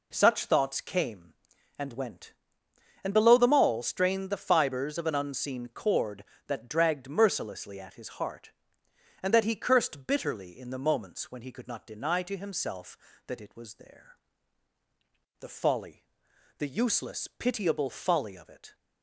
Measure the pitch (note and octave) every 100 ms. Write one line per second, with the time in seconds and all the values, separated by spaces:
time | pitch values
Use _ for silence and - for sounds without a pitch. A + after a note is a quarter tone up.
0 | _ - G#3+ A#3 - D3+ C3+ - - F#3
1 | C#3 G2 F2 _ _ _ _ - C#3+ A#2
2 | B2 F#2 - _ _ _ _ _ _ _
3 | G3 G3 A3 A#3+ B3 C#4+ E3 A2+ - -
4 | F#3 F#3+ F#3+ F#3+ - E3+ C#3 B2+ C#3+ D3+
5 | D#3 D3 C#3+ C3+ D3 B2+ A#2+ - G#3+ E3+
6 | A2 G#2 - _ - C#3 B2+ D#3+ E3 D3
7 | B2+ E3 A3 - A2+ F#2+ G#2 G2 F#2+ -
8 | A2 - D3+ D2 - _ _ _ _ _
9 | _ _ F#3+ A3+ G#3 A3 - B3+ - C#3
10 | C3 F#3 D3+ G#2+ F#2 F2+ B2 C3 C#3+ C#3
11 | F#2+ E2 - B2 B2+ B2 B2 A2+ - G#2+
12 | C#3 F3+ F3+ G3 G3+ - A#2+ F#2 - -
13 | - - - B2 G#2 - A#2 - - -
14 | - - _ _ _ _ _ _ _ _
15 | _ _ _ _ A#2+ - D#3 B2 F#2+ D#2
16 | _ _ _ _ _ _ C#3+ C#3+ A#3+ -
17 | A#2+ F#2 - _ B3 A3+ F#3 D#3 C3+ -
18 | - E3+ A2 F#2 D#2+ E2 - _ _ _